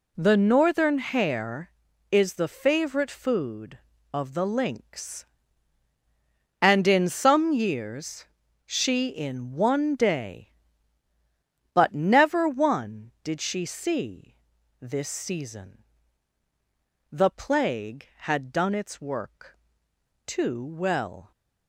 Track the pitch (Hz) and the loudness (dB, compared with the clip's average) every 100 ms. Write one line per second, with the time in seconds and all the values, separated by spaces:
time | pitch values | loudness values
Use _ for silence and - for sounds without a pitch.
0 | _ - 175 208 202 254 330 330 311 285 | _ 0 4 6 6 6 4 4 2 0
1 | - 262 175 120 113 120 175 _ _ _ | -2 0 0 -2 -4 -8 -12 _ _ _
2 | _ 202 190 - 165 - 277 311 311 269 | _ 2 2 0 -4 0 2 2 0 -2
3 | 285 - - 180 127 107 110 135 _ _ | -4 -4 -2 0 -2 -8 -14 -18 _ _
4 | _ 143 135 151 190 233 226 110 _ - | _ -6 -4 -4 -2 -2 -4 -6 _ -16
5 | - - - _ _ _ _ _ _ _ | -14 -16 -18 _ _ _ _ _ _ _
6 | _ _ _ _ _ _ 185 202 190 190 | _ _ _ _ _ _ 4 6 4 4
7 | 180 - 262 302 330 277 214 131 107 123 | 2 4 4 6 2 0 0 -2 -6 -10
8 | - - - _ _ _ _ - - 254 | -12 -16 -20 _ _ _ _ -4 0 0
9 | 254 - 147 127 123 135 220 285 302 277 | -2 -4 -6 -6 -8 0 2 2 0 2
10 | 220 151 107 87 - _ _ _ _ _ | 2 2 -4 -12 -20 _ _ _ _ _
11 | _ _ _ _ _ _ _ 175 170 147 | _ _ _ _ _ _ _ 4 4 2
12 | 170 254 311 339 330 254 302 185 107 107 | 4 6 6 2 0 2 0 0 -4 -14
13 | 113 _ - 151 - 185 175 - - 320 | -18 _ -8 -6 -6 -6 -6 -6 -4 -4
14 | 123 87 - _ _ _ _ _ 127 143 | -4 -10 -20 _ _ _ _ _ -8 -6
15 | 139 - - 175 127 107 95 101 _ _ | -6 -10 -8 -8 -8 -14 -18 -20 _ _
16 | _ _ _ _ _ _ _ _ _ _ | _ _ _ _ _ _ _ _ _ _
17 | _ 151 185 - - 294 220 117 107 131 | _ 0 0 0 -2 0 0 -2 -8 -12
18 | - _ - 147 131 170 185 208 202 - | -20 _ -2 -2 -2 -2 -2 -2 -8 -12
19 | 143 131 101 _ - _ _ _ _ _ | -6 -6 -8 _ -20 _ _ _ _ _
20 | _ _ - - 262 120 131 165 185 165 | _ _ -8 -2 -2 -2 -8 -4 -2 -2
21 | 101 87 92 _ _ _ | -2 -10 -20 _ _ _